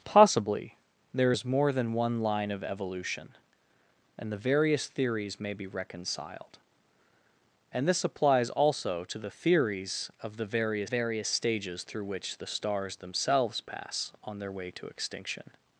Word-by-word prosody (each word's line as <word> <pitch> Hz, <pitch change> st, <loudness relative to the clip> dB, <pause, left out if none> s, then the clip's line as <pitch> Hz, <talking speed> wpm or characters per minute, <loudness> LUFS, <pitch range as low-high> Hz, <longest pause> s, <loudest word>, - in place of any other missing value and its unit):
Possibly 115 Hz, -, +7 dB, 0.4 s
there 130 Hz, 0 st, +5 dB
is 125 Hz, 0 st, +1 dB
more 140 Hz, +3 st, +4 dB
than 120 Hz, -4 st, 0 dB
one 120 Hz, 0 st, +1 dB
line 105 Hz, -2 st, 0 dB
of 100 Hz, -1 st, -5 dB
evolution, 95 Hz, -2 st, -5 dB, 0.8 s
and 110 Hz, -, -7 dB
the 105 Hz, -, -3 dB
various 145 Hz, +6 st, +3 dB
theories 105 Hz, -7 st, -2 dB
may 105 Hz, -1 st, -4 dB
be 100 Hz, -1 st, -9 dB
reconciled. 95 Hz, -1 st, -7 dB, 1.1 s
And 130 Hz, +6 st, -1 dB
this 185 Hz, -1 st, +4 dB
applies 135 Hz, -7 st, +4 dB
also 140 Hz, -, +2 dB
to 110 Hz, -, -7 dB
the 105 Hz, -1 st, -7 dB
theories 105 Hz, -, +1 dB
of 110 Hz, -1 st, -9 dB
the 115 Hz, -, -3 dB
various 110 Hz, 0 st, -1 dB
various 115 Hz, -2 st, -1 dB
stages 100 Hz, -6 st, 0 dB
through 105 Hz, -2 st, -7 dB
which 100 Hz, -2 st, -5 dB
the -, -, -11 dB
stars 100 Hz, -2 st, -2 dB
themselves 110 Hz, +7 st, +1 dB
pass -, -, -5 dB
on 105 Hz, -1 st, -9 dB
their 100 Hz, -1 st, -6 dB
way 95 Hz, -2 st, -7 dB
to -, -, -12 dB
extinction. -, -, -6 dB
110 Hz, 150 wpm, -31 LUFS, 100-125 Hz, 1.1 s, Possibly